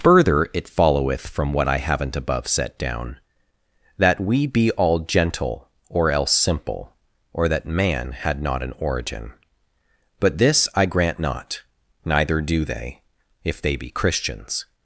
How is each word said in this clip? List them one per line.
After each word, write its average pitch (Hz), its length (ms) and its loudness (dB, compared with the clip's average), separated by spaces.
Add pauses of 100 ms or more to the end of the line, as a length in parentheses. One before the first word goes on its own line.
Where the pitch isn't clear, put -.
Further 131 480 6
it - 160 -4
followeth 71 600 2
from 71 260 -2
what 69 140 0
I 69 100 0
haven't 71 380 -4
above 65 320 -4
set - 320 -4
down, 60 400 -8 (800)
That 90 200 4
we 120 280 0
be 113 240 2
all 85 260 2
gentle 82 720 0 (240)
or 82 180 2
else 71 220 0
simple, - 640 -2 (380)
or 85 140 0
that 78 200 -2
man 78 460 -2
had 71 280 -4
not 65 220 -2
an 64 160 -6
origin: 58 540 -6 (840)
but 87 200 2
this 135 340 4
I 98 140 2
grant 85 320 0
not, 69 420 -6 (420)
neither 76 380 0
do 78 240 0
they, 60 360 -10 (420)
if - 180 -6
they 71 140 -2
be - 160 -12
Christians. - 760 -4 (200)